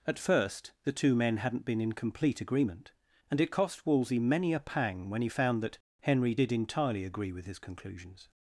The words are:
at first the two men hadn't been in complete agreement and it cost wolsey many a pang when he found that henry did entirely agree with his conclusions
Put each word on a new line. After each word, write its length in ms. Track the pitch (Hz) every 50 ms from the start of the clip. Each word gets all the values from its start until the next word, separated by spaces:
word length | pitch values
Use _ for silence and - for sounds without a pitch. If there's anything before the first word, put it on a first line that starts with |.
| _
at 100 | - 147
first 540 | - - - 185 143 101 101 - - - - _ _ _
the 80 | 143
two 240 | 139 - - 143 127
men 220 | 117 120 117 113
hadn't 280 | 104 104 123 117 123 -
been 140 | - 117 110
in 140 | 110 110 110
complete 480 | - 117 113 - - 156 147 117 -
agreement 500 | - - 123 135 139 101 85 90 - - _ _ _ _ _ _ _ _
and 100 | 151 139
it 140 | 165 160
cost 340 | - - 196 180 - - _
wolsey 340 | 160 147 135 123 - 131 120
many 340 | 117 120 147 170 185 170 160
a 60 | 147
pang 500 | - - - 156 127 107 92 92 92 98
when 120 | 104 113
he 80 | 120
found 360 | 113 - - 131 123 120 113 110
that 160 | - - - _ _ _ _
henry 340 | - 147 139 131 123 120 113
did 180 | 123 131 120
entirely 540 | 123 113 110 - - 156 147 131 110 98 95
agree 260 | 95 90 104 104 92
with 140 | 90 90 85
his 140 | 98 92 -
conclusions 680 | - - 90 - - 95 95 87 90 90 92 - - _ _ _ _